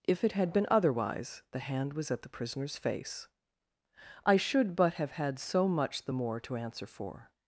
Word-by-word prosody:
If 185 +2 +1
it 225 - +5
had 185 -3 +1
been 205 +2 +3
otherwise;'" 140 - +2
the 130 - -5
hand 135 +1 -3
was 155 -2 -4
at 125 - -1
the - - -15
prisoner's 135 +4 -5
face; - - -4 1.0
"'I 200 -1 +8
should 215 -2 +2
but 175 -2 +5
have 150 -5 -3
had 140 -4 -3
so 185 +6 +2
much 155 -8 0
the 135 - -4
more 120 -3 -2
to 125 +1 -6
answer 115 0 -7
for. - - -12
145 Hz, 195 wpm, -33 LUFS, 130-185 Hz, 1.0 s, I